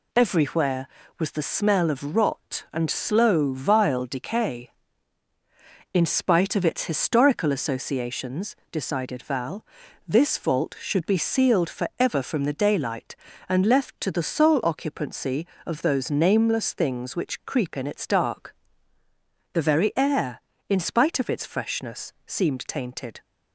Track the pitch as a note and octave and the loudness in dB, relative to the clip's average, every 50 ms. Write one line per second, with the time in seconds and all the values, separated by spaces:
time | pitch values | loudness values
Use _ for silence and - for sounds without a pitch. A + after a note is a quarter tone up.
0 | _ _ _ B3 A#3+ - - E3+ D3 - - E3+ D3 C#3 C3 C3 C3+ _ - - | _ _ _ 2 2 4 4 2 2 2 2 0 2 2 0 -4 -6 _ -16 -20
1 | - - _ _ E3 - _ - G3+ - - - G3+ G#3 G3+ F#3 E3+ D#3+ D3 - | -20 -20 _ _ -4 -2 _ -6 -6 -4 -4 0 2 2 4 4 2 2 0 -2
2 | D3 C#3+ D#3+ A3 A3 D3 - _ _ _ - - - _ - E3 E3 D3+ - - | -4 -2 0 2 2 2 0 _ _ _ -12 -12 -12 _ -2 -2 -2 0 -2 -4
3 | - - G#3+ A3 A#3 A#3 F#3+ D#3+ D3 C#3 C3 C3 C3+ F#3 G#3 A3 G#3 E3 C3 B2+ | -2 0 2 4 4 4 4 4 2 0 -2 -2 2 4 4 4 4 4 2 0
4 | B2+ B2 - B2+ - - - A#3+ A#3 E3 B2 A#2+ A#2+ - _ _ _ _ _ _ | -2 -4 -8 -10 -6 -4 -2 -2 -2 -2 -4 -8 -12 -16 _ _ _ _ _ _
5 | _ _ _ _ _ _ _ _ _ _ _ _ - - - - - _ - F3 | _ _ _ _ _ _ _ _ _ _ _ _ -20 -20 -20 -20 -20 _ 2 2
6 | E3+ - - - - - E3+ E3+ F#3+ F#3+ - G3+ F3 F3+ - - - - D#3+ - | 2 2 0 -2 2 2 4 4 2 2 0 0 0 0 0 -2 -6 -6 -4 -4
7 | - - - A3+ C4 C#4+ B3+ - - D3+ C#3 C3 - - C3+ B2+ - - C#3+ C3 | -4 0 4 6 6 6 4 2 0 -2 -2 -2 -2 -4 -4 -4 -2 -4 -4 -2
8 | A#2+ A#2+ - - - B2 B2+ D#3+ G3+ - - _ _ _ - D#3 - - D#3 C3 | -2 -4 -6 -6 -8 -6 -6 -6 -6 -8 -10 _ _ _ -6 -6 -4 -2 -4 -4
9 | C3 - B2+ B2 - - C#3+ B2+ B2 C3 E3+ A3 _ _ _ - - - - _ | -4 -4 -8 -10 -4 -4 -4 -4 -2 -6 -8 -10 _ _ _ -20 -20 -20 -20 _
10 | _ - D#3+ A3+ D4 - - - - E3 C3 C3 C#3 - - - - - - F#3 | _ 2 4 4 4 4 0 -2 0 0 0 0 0 -4 -8 -14 -10 -2 -2 -2
11 | E3 - G3 F3 - - - C4 C4 B3+ A#3 F3+ E3+ E3 - - F3+ - _ _ | 0 0 -2 -2 -2 -2 0 2 4 4 4 2 2 -2 -2 -6 -6 -6 _ _
12 | B3+ B3 - C#3 B2 - - C#3+ C#3 C#3+ D3 - G#3 G#3 G#3+ F3+ C3+ A#2 A2+ A2+ | 0 2 2 -2 -2 -2 -2 -2 -2 -2 0 2 2 2 2 2 0 -2 -6 -8
13 | _ _ - _ - - - - - - F#3 F#3 F#3 G#3+ A#3+ C#4 C4 - _ _ | _ _ -20 _ -20 -20 -20 -20 -6 0 0 2 4 4 4 2 2 -2 _ _
14 | - F#3+ E3 F3+ E3 - - - D#4 D#4+ D#4+ C4 - E3 D#3 - - D#3 _ - | -6 -2 -2 -2 -4 -2 2 4 4 4 4 4 2 0 -2 -2 -6 -8 _ -4
15 | D3+ - - - - C#3 C3 D3 E3+ _ - - - - D#3+ D3 - D#3+ C#3 C3+ | -6 -6 -6 -6 -4 -4 -4 -4 -6 _ -16 -12 -8 -8 -6 -2 0 0 0 0
16 | C3 - D3 C#3+ D#3+ F#3 G#3 A3 A3+ A3+ A3+ A3+ G#3+ - - - B2+ C3 B2+ B2 | 0 0 0 2 4 4 4 4 4 2 0 0 -2 -4 -2 -2 -2 -2 0 -4
17 | B2 B2+ - F3 D#3+ - - - _ - - C4 F#3+ - - C#3+ B2+ C#3+ - - | -6 -6 -6 -6 -6 -6 -8 -12 _ -2 0 0 0 0 -4 -6 -6 -6 -6 -8
18 | - _ G#3 F#3 D3 A#2+ - - _ - _ _ _ _ _ _ _ _ _ _ | -4 _ 0 0 0 0 -4 -6 _ -20 _ _ _ _ _ _ _ _ _ _
19 | _ _ _ _ _ _ _ _ _ _ _ E3+ C#3+ D#3 D3 D#3 F#3+ A3 - - | _ _ _ _ _ _ _ _ _ _ _ 0 2 2 2 2 2 0 2 0
20 | C4+ C#4+ C#4+ A#3 D3 B2+ A#2 - _ _ _ _ _ _ G3 F#3+ E3 - _ - | 0 2 2 0 -2 -4 -8 -12 _ _ _ _ _ _ -2 -2 -2 0 _ 2
21 | D3 D#3+ - - - - C3 - - - - C3+ A#2 - - - - A#2+ A2 - | 2 2 0 -4 -4 -4 -4 -6 -6 -6 -6 -6 -6 -4 -8 -8 -8 -8 -10 -10
22 | - - _ _ _ - - - G3 D#3 C3+ B2+ - - - D3 B2+ B2 B2 - | -14 -14 _ _ _ -12 -4 0 0 0 0 -2 -8 -8 -8 -6 -8 -6 -8 -10
23 | - A#2 - - _ _ _ _ _ _ | -12 -10 -12 -14 _ _ _ _ _ _